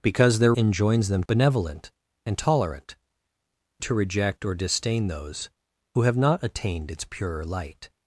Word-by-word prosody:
','Because 115 Hz, +1 st, +4 dB
their 120 Hz, 0 st, +6 dB
enjoins 110 Hz, 0 st, +2 dB
them 95 Hz, -2 st, 0 dB
benevolent, 115 Hz, -, +1 dB, 0.3 s
and 105 Hz, -3 st, -4 dB
tolerant; 125 Hz, -, -1 dB, 0.8 s
to -, -, -3 dB
reject 100 Hz, 0 st, -1 dB
or 95 Hz, -, -2 dB
disdain 100 Hz, +5 st, -1 dB
those 75 Hz, -3 st, -8 dB, 0.5 s
who 120 Hz, -, +3 dB
have 120 Hz, 0 st, +3 dB
not 145 Hz, +5 st, +3 dB
attained 85 Hz, -9 st, -5 dB
its 80 Hz, +2 st, -8 dB
purer 85 Hz, -5 st, -7 dB
light.' 85 Hz, -3 st, -9 dB
100 Hz, 140 wpm, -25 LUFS, 90-115 Hz, 0.8 s, their